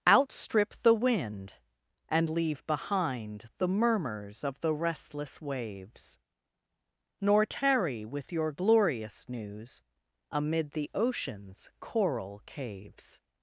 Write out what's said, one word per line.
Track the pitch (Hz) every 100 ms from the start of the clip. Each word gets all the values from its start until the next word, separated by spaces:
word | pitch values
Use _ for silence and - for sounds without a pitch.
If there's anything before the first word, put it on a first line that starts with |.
| -
Outstrip | 208 277 - - 220 208 -
the | 233
wind, | 226 247 220 110 104 98 - _ _ _ _ _
and | 160 165
leave | 165 165 147
behind | - 151 - 196 160 123 107 104 - _
The | 180
murmurs | 196 233 220 139 107 101 101
of | 139 135
the | 165
restless | 151 170 160 - 147 147 -
waves; | 147 135 113 98 95 - - - _ _ _ _ _ _ _ _ _ _
Nor | 202 208
tarry | 214 - 277 262 170 117
with | 107 143 -
your | 165 156
glorious | 151 196 226 196 120 107 - -
news, | 123 104 104 117 - _ _ _ _ _
Amid | 147 151 160 151
the | 156 147
ocean's | - 247 240 - 101 101 92 - _
coral | - 226 185 123 98 101
caves. | - - 123 98 101 - - - _ _